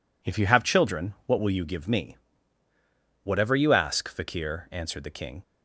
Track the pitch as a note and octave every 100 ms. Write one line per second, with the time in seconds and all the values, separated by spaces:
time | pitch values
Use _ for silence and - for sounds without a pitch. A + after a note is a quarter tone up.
0 | _ _ - G2+ G2 A#2+ - F#3+ C3+ E2+
1 | F#2+ - - A#2 G#2 F#2+ D#2+ F2 D#2+ A2+
2 | - - _ _ _ _ _ _ _ _
3 | _ _ G2 F#2+ G#2+ C3+ D3+ A2 D2+ -
4 | - - E2+ F2 D#2 E2 - F2+ E2 -
5 | C#2+ - C#2+ D2+ - _